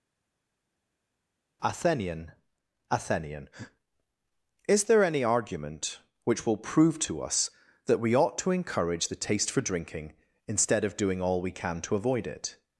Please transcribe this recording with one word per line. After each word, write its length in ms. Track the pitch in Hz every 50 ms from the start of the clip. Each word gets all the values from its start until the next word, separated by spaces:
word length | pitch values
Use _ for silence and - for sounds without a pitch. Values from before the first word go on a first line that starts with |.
| _ _ _ _ _ _ _ _ _ _ _ _ _ _ _ _ _ _ _ _ _ _ _ _ _ _ _ _ _ _ _ _
ATHENIAN 680 | 104 110 - - - 175 165 127 98 90 80 78 82 82 - _ _ _ _ _ _ _ _ _ _ _
aTHENIAN: 580 | 123 107 - - 107 87 78 73 76 73 71 - - - - - _ _ _ _ _ _ _ _ _ _ _ _ _ _ _ _ _ _ _
Is 180 | - 202 208 -
there 200 | - 226 214 196
any 180 | 170 156 143
argument 760 | 123 110 117 120 110 - 95 78 73 73 80 76 - - - - _ _ _ _ _
which 220 | 120 117 - -
will 100 | 117 110
prove 400 | 101 - - - 160 156 165 151 -
to 200 | - - 82 73
us 300 | 64 67 - - - - _ _ _ _ _ _ _
that 160 | - 117 101
we 160 | 117 113 117
ought 220 | 131 160 - - -
to 120 | - 190
encourage 580 | 185 185 175 - - - 87 85 85 85 - -
the 60 | 95
taste 360 | - - - 110 101 - -
for 100 | - 139
drinking 540 | 117 - 95 85 82 - - 82 76 78 - _ _ _ _ _ _
instead 380 | - - 90 - - 123 107 104
of 120 | 101 -
doing 240 | - 107 95 92 92
all 220 | 90 92 92 92
we 80 | 90 92
can 320 | 87 - - 104 85 85
to 120 | - - 110
avoid 320 | 101 98 127 131 117 92
it? 300 | 78 - - - - - _ _ _ _